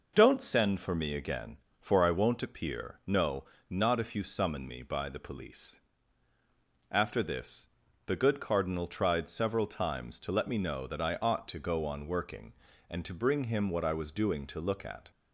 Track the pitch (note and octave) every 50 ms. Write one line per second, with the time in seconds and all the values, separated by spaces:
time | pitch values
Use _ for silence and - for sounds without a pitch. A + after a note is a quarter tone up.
0 | _ _ _ G#3 G#3+ B3+ C#4 C4 - - - A#2+ G#2+ G2+ G2 F2 - - F2+ E2
1 | D#2+ D2 D2 D2 C#2 - C#2 A#1+ A1+ A1+ A#1 - _ _ _ _ - - G2+ F#2
2 | F2 F2 E2+ F2 G#2 A#2 A#2+ - C3 A#2+ - - - D2+ B1 A#1 A1+ A#1+ - _
3 | _ - G2 F#2+ E2+ D2 C#2 C#2 - - - _ _ _ F2+ F#2 G#2+ A#2 B2 A#2
4 | A2 - - G#2 F#2+ - - - G2 F2 D2+ C#2 C2 B1+ B1 B1+ B1+ - D2 C#2+
5 | C#2+ C#2+ C2+ C#2+ - - D2 B1+ B1+ - - - - - - _ _ _ _ _
6 | _ _ _ _ _ _ _ _ _ _ _ _ _ _ _ _ _ _ - G2+
7 | G#2+ A2 - B2 G2 - C#2 B1+ - - - - - _ _ _ _ _ _ _
8 | _ - F#2+ - B2+ C#3 C#3+ C#3+ - - G#2+ G2+ F#2 F2+ F#2 F2 E2+ E2 - -
9 | G2+ F2+ E2+ E2+ D#2+ - - - A2+ A2 A2 A2+ G#2+ - - - F#2 D#2+ C#2+ B1+
10 | A#1+ A#1+ A#1 - - - F#2 G#2 - - B2 G#2+ F#2+ E2 C#2+ C2 C2 C2 D#2 D2
11 | D#2+ E2 F2 - A2 A#2 A2 - - - - D#2+ C#2+ F2 E2+ D#2+ D#2 D2 D2 C#2+
12 | D2 D2+ F2+ F2 E2 - - G#1 G#1+ A1+ - - - - - - _ _ - F2
13 | E2+ - F2+ E2+ A2+ C3 D3 D3 C3 A2+ A#2 G#2+ G#2 G2 E2+ E2+ E2 D#2+ D#2+ D#2+
14 | D#2 D2+ D2+ G#2 G#2+ G#2 E2 C#2+ C#2 C#2 - D#2+ E2 F#2+ G2 - - G#1+ G1+ -
15 | - - _ _ _ _